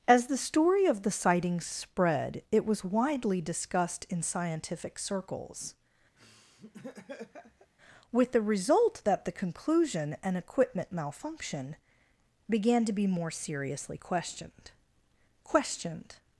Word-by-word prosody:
As 245 Hz, 0 st, +8 dB
the 275 Hz, -, 0 dB
story 345 Hz, +9 st, +4 dB
of 260 Hz, -, +2 dB
the 215 Hz, -, +1 dB
sightings 175 Hz, -2 st, +2 dB
spread 165 Hz, +1 st, -1 dB
it 220 Hz, -1 st, +4 dB
was 215 Hz, -1 st, 0 dB
widely 225 Hz, 0 st, +1 dB
discussed 175 Hz, +1 st, -2 dB
in 180 Hz, -3 st, -3 dB
scientific 170 Hz, 0 st, -4 dB
circles, 195 Hz, -2 st, -6 dB, 2.4 s
with 250 Hz, +1 st, +4 dB
the 240 Hz, -, +5 dB
result 220 Hz, -, +3 dB
that 200 Hz, -, +2 dB
the 185 Hz, -, -4 dB
conclusion, 190 Hz, -, 0 dB
an 190 Hz, -1 st, -2 dB
equipment 185 Hz, +1 st, -1 dB
malfunction, 155 Hz, -, -7 dB, 0.7 s
began 230 Hz, +2 st, +4 dB
to 225 Hz, -, 0 dB
be 205 Hz, 0 st, +1 dB
more 170 Hz, -3 st, -1 dB
seriously 140 Hz, -3 st, -6 dB
questioned -, -, -6 dB, 0.7 s
questioned. -, -, -1 dB
195 Hz, 110 wpm, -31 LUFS, 170-240 Hz, 2.4 s, As